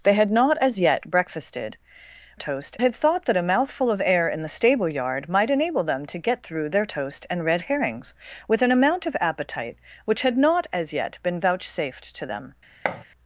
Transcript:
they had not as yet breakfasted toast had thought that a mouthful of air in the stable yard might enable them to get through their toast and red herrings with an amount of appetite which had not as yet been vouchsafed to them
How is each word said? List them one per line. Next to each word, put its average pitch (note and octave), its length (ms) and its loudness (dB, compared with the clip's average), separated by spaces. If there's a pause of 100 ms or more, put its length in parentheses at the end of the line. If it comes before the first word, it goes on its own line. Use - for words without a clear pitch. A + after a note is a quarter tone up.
they G3+ 100 6
had G#3 180 4
not B3+ 260 4
as A#3+ 220 0
yet D#3+ 320 2
breakfasted C#3+ 640 -4 (560)
toast - 460 -6
had B3 120 4
thought E4 340 2
that G#3 100 2
a F3 60 2
mouthful A#3 460 0
of G3+ 140 0
air F3 240 4
in D#3 140 -4
the D#3 100 -6
stable A3+ 380 2
yard C3+ 400 -2
might G3 200 2
enable C#4 360 0
them C#3+ 220 -2
to F3 120 -10
get A#3+ 240 -2
through D#3+ 240 -4
their G3 160 0
toast C#3+ 460 -6
and E3+ 160 -4
red E3 160 2
herrings D3+ 520 -2 (320)
with A3 160 2
an B3 120 4
amount D4 320 4
of D#4 160 -4
appetite D3 560 -4 (260)
which G#3+ 200 0
had B3 140 2
not E4 360 4
as E3+ 180 -2
yet C3+ 320 -4
been F3 160 -2
vouchsafed F3+ 760 -2
to - 120 -8
them G#2 300 -10 (720)